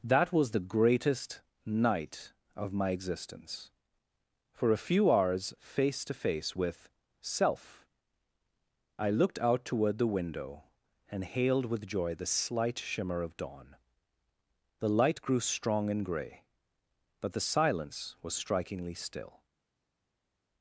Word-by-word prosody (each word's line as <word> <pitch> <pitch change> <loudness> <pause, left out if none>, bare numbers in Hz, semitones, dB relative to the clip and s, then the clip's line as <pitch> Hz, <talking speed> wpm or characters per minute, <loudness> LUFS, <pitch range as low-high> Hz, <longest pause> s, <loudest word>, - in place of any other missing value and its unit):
That 150 +9 +5
was 150 -6 +4
the 110 - +1
greatest 115 +8 +2 0.2
night 110 -7 0 0.2
of 100 -2 -6
my 100 -1 0
existence. 90 -2 -6 0.8
For 115 - +2
a 110 - 0
few 195 +3 +6
hours 90 +1 +3
face 135 -1 -1
to - - -4
face 75 +3 -2
with 90 -2 -4 0.3
"self!" - - -1 1.1
I 105 -1 0
looked 180 - +3
out 120 +1 +2
toward 110 -3 0
the 120 -2 +3
window 85 -6 -5 0.5
and 95 -3 -5
hailed 130 +3 +2
with 115 -2 -4
joy 90 -4 -2
the 90 - -8
slight 115 +7 +1
shimmer 90 -1 -3
of 85 -1 -6
dawn. - - -11 1.0
The 110 - 0
light 115 +9 +4
grew 130 -2 +1
strong 105 -2 0
and 105 -1 -1
gray, 90 - -6 0.8
but - - -5
the - - 0
silence - - 0
was - - -4
strikingly 90 -1 -3
still. 90 - -9
105 Hz, 130 wpm, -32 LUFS, 90-120 Hz, 1.1 s, few